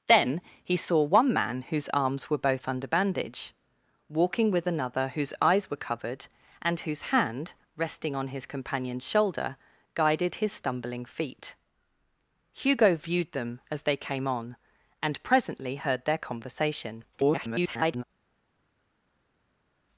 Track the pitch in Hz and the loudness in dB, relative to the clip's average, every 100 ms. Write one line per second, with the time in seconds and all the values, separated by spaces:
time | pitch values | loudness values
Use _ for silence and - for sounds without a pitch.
0 | - 226 123 160 - - - 180 - 165 | 6 4 4 -2 -6 -20 -2 0 4 2
1 | 147 196 277 147 104 127 - 151 - 143 | 6 6 6 2 0 -4 -2 -4 0 0
2 | 135 139 - 147 139 131 - 127 131 170 | 0 -2 -2 0 2 0 -2 -4 0 0
3 | 202 175 220 - - _ _ _ _ _ | 0 -2 -4 -8 -12 _ _ _ _ _
4 | _ 151 180 - 220 180 175 165 127 139 | _ 2 2 4 2 2 0 -2 -2 0
5 | 135 156 139 - 156 196 - 143 - 120 | -2 -2 -4 2 4 4 0 -8 -4 -4
6 | 117 135 - _ _ - 170 170 160 151 | -4 -8 -12 _ _ -6 -4 -2 -4 -6
7 | - 254 143 117 165 - _ - 160 - | 0 0 0 -2 -8 -12 _ -6 -6 -4
8 | 160 139 135 135 - 139 131 135 127 123 | -4 -4 -4 -6 -8 -8 -4 -4 -4 -4
9 | - 214 214 - - 135 _ _ _ - | 0 2 2 0 -6 -8 _ _ _ 0
10 | 156 156 175 - 214 - 135 123 123 123 | 2 2 -2 0 -4 -2 -4 -4 -6 -8
11 | 123 - 131 - - - _ _ _ _ | -10 -6 -6 -6 -14 -14 _ _ _ _
12 | _ _ _ _ _ - 269 269 208 165 | _ _ _ _ _ -4 0 6 6 4
13 | 165 175 165 139 120 123 _ 151 - 143 | 0 -2 0 -4 -6 -8 _ -4 -2 -2
14 | - 135 135 123 117 123 _ _ _ _ | -2 -2 -2 -2 -6 -14 _ _ _ _
15 | 156 147 - 262 - - 131 139 147 127 | -4 -4 2 2 2 -6 -6 -4 -2 0
16 | - 156 - 117 117 - 151 151 113 113 | 0 -2 -4 -8 -8 -2 -2 -2 -6 -10
17 | - - 143 147 113 113 175 117 160 123 | -16 2 4 4 0 -2 -2 0 -2 -2
18 | 120 _ _ _ _ _ _ _ _ _ | -10 _ _ _ _ _ _ _ _ _
19 | _ _ _ _ _ _ _ _ _ | _ _ _ _ _ _ _ _ _